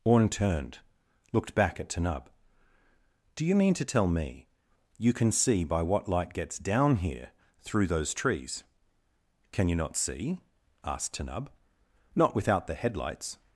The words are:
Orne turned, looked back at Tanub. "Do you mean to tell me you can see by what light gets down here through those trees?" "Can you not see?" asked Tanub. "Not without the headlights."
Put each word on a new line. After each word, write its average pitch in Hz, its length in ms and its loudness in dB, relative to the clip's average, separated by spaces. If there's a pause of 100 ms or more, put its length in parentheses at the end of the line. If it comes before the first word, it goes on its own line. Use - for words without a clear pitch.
Orne 113 260 6
turned, 85 500 -2 (520)
looked - 220 0
back 98 260 2
at - 100 -10
Tanub. 85 380 -4 (1080)
"Do 151 100 -4
you 180 100 4
mean 196 200 6
to 147 100 -2
tell 110 220 2
me 76 400 -2 (500)
you 117 160 2
can 117 180 2
see 104 320 2
by 82 200 0
what 92 260 -2
light 90 240 0
gets 82 240 -8
down 127 400 2
here 69 340 -6 (280)
through 104 280 0
those 80 260 0
trees?" 78 500 -4 (880)
"Can 92 180 2
you 85 60 2
not 80 200 -4
see?" 110 460 -4 (420)
asked 71 300 -6
Tanub. 80 360 -8 (680)
"Not - 180 4
without 101 340 0
the 80 80 -6
headlights." - 600 -6 (180)